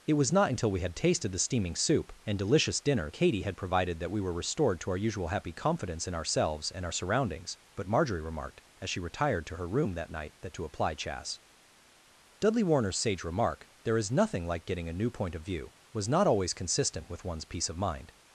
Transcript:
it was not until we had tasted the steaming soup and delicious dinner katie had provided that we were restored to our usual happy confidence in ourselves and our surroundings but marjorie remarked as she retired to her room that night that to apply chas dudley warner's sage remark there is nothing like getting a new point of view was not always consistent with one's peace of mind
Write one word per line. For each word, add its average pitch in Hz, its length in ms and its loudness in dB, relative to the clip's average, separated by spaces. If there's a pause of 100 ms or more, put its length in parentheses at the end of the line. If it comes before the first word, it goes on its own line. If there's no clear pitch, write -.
it 156 60 4
was 147 180 6
not 190 180 6
until 117 220 2
we 95 80 0
had 87 160 -2
tasted 165 360 2
the 92 60 -4
steaming 92 380 0
soup - 360 2 (140)
and 104 140 0
delicious 104 420 4
dinner 98 300 2
katie 143 300 2
had 90 160 -4
provided 90 420 0
that 85 120 -2
we 107 100 0
were 92 120 0
restored 87 480 0
to 101 100 -4
our 90 60 2
usual 98 320 0
happy 95 240 -4
confidence 98 540 -4
in 95 60 -4
ourselves 80 560 -2
and 90 160 -8
our 85 60 -4
surroundings 90 680 -2 (180)
but 98 120 -6
marjorie 110 340 2
remarked 78 400 -8 (180)
as 95 120 -6
she - 80 -4
retired 90 480 -2
to 85 80 -8
her 87 120 -6
room 104 280 -2
that 82 160 -6
night 76 300 -10
that 95 120 -10
to 85 120 -6
apply 82 300 -2
chas - 440 -8 (1000)
dudley 220 240 4
warner's 135 340 4
sage 98 260 0
remark 85 480 0 (120)
there 113 140 2
is 107 140 0
nothing 135 340 2
like 85 220 -2
getting 87 200 -2
a 82 60 -6
new 104 160 0
point 95 240 -4
of 80 120 -10
view 85 280 -6 (200)
was 101 140 -2
not 175 200 4
always 98 260 4
consistent - 560 -2
with 87 160 -10
one's 82 200 -6
peace - 220 -4
of 80 80 -6
mind 85 380 -4 (220)